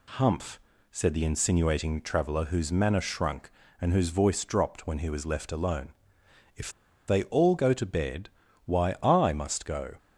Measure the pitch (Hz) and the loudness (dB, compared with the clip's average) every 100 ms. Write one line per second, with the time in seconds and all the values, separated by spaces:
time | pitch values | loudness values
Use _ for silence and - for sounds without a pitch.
0 | - - 131 87 - - _ _ _ - | -14 0 2 2 -6 -16 _ _ _ 0
1 | 90 78 78 78 - 87 82 76 80 78 | 0 2 0 0 2 4 4 2 -2 -4
2 | - 85 73 78 78 87 76 90 104 101 | -2 -2 0 -2 -2 -2 0 0 2 0
3 | - - 80 71 - _ - _ 90 95 | -2 -4 -4 -4 -14 _ -20 _ 0 2
4 | 87 87 101 90 - 107 78 - - 76 | 2 4 2 2 -2 0 0 -2 -6 -4
5 | 78 73 80 76 - 80 87 78 71 _ | -4 -6 -4 -4 -4 -4 -2 -4 -8 _
6 | _ _ _ - _ - - - _ _ | _ _ _ -20 _ -14 -12 -12 _ _
7 | - 98 - 135 175 180 131 127 95 85 | -2 0 2 2 2 4 2 0 -2 -2
8 | 69 69 104 _ _ _ - 87 87 - | -2 -6 -12 _ _ _ -2 2 2 0
9 | 127 180 120 73 73 - - 73 67 - | 2 4 4 0 -4 -8 -6 -8 -8 -14
10 | _ | _